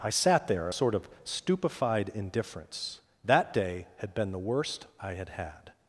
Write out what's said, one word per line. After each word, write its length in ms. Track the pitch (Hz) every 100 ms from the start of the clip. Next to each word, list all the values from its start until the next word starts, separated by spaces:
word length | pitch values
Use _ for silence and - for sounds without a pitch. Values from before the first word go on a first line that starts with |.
I 60 | 110
sat 380 | - 185 175 -
there 220 | 95 85
a 60 |
sort 260 | - 127
of 140 | 104 - -
stupefied 840 | - - - 185 165 - 123 110 98
indifference. 920 | 107 95 113 107 85 78 - - - _ _
That 300 | 107 147 -
day 340 | 113 92 90 - -
had 160 | 98
been 180 | 101 101
the 80 | 92
worst 480 | 98 131 151 - - _
I 140 | 98
had 160 | 92 92
had. 420 | - 80 78 - _